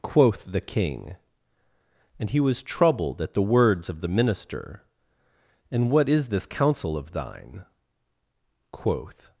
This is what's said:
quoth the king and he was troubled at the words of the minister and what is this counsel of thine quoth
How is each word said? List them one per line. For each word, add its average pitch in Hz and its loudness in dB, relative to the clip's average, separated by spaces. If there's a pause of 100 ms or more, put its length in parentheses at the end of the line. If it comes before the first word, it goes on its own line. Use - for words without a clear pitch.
quoth 123 2
the 92 -2
king 73 -6 (1000)
and 104 -4
he 143 2
was 135 0
troubled 98 0
at 80 -4
the 101 2
words 104 4
of 80 -8
the 87 -4
minister 107 -2 (880)
and 120 2
what 143 4
is 143 2
this 98 -2
counsel 139 0
of 73 -8
thine 60 -10 (1040)
quoth - -6 (120)